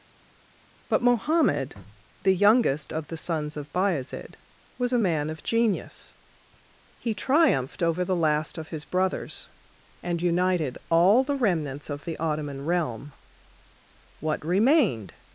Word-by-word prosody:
But - - +1
Mohammed, 245 - +2 0.5
the 190 0 +4
youngest 205 - +3
of 155 -2 -3
the 165 - -6
sons 155 -2 -3
of 145 0 -7
Bayezid, 180 -8 -2 0.4
was 245 0 -1
a 245 - +3
man 160 -8 +1
of 155 -1 -9
genius: 230 -3 -1 0.8
he 230 -3 -2
triumphed 260 - +2
over 165 +2 +1
the 185 0 0
last 155 0 0
of 160 - -7
his 155 -2 -6
brothers, 185 +1 -2 0.5
and 175 -1 -3
united 175 -5 +1
all 185 +9 +5
the 280 +1 -1
remnants 155 - -1
of 145 0 -6
the 165 - -4
Ottoman 150 -3 -3
realm 150 -5 -2 1.1
what 155 0 -2
remained. 195 - +2
170 Hz, 130 wpm, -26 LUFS, 150-205 Hz, 1.1 s, all